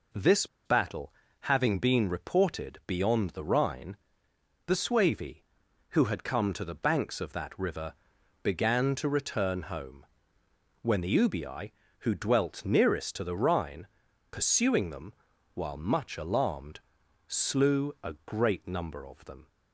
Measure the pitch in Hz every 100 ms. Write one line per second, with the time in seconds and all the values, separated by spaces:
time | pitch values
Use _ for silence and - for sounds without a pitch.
0 | _ 101 95 202 - _ _ 120 101 80
1 | 71 _ _ _ - 135 123 95 123 127
2 | 101 87 - 180 190 - 71 - - 90
3 | 98 117 92 - - 131 113 64 87 104
4 | _ _ _ _ _ _ - 180 - 240
5 | 190 104 73 - _ _ _ _ _ 165
6 | 110 104 - 123 101 90 85 78 147 160
7 | 104 - 85 87 71 - 92 80 80 -
8 | _ _ _ _ 104 87 110 123 135 135
9 | 147 143 143 120 95 92 90 82 67 69
10 | - _ _ _ _ _ _ _ 117 101
11 | 87 139 233 98 69 71 101 _ _ _
12 | 117 92 101 120 95 - 92 131 247 87
13 | - - 87 90 135 165 76 73 - _
14 | _ _ _ - - - 247 220 90 69
15 | 85 _ _ _ _ - 78 73 87 151
16 | - - 80 117 120 71 71 - _ _
17 | _ _ _ - - 135 139 139 143 -
18 | 82 78 - 107 117 98 - 90 82 73
19 | 67 64 - 67 67 _ _